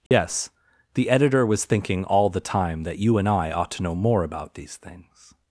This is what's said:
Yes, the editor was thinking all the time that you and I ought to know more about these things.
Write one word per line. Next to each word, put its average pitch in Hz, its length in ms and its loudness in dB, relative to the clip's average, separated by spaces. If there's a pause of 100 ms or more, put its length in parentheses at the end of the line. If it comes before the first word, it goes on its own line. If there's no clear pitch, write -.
Yes, - 460 0 (460)
the 127 140 0
editor 131 360 4
was 107 200 0
thinking 98 380 0
all 101 260 2
the 92 100 -4
time 82 440 -2
that 82 160 -8
you 110 180 2
and 101 120 0
I 87 220 0
ought 85 200 -4
to - 120 -6
know 85 120 -2
more 104 280 2
about 76 320 -10
these - 220 -16
things. - 580 -20 (160)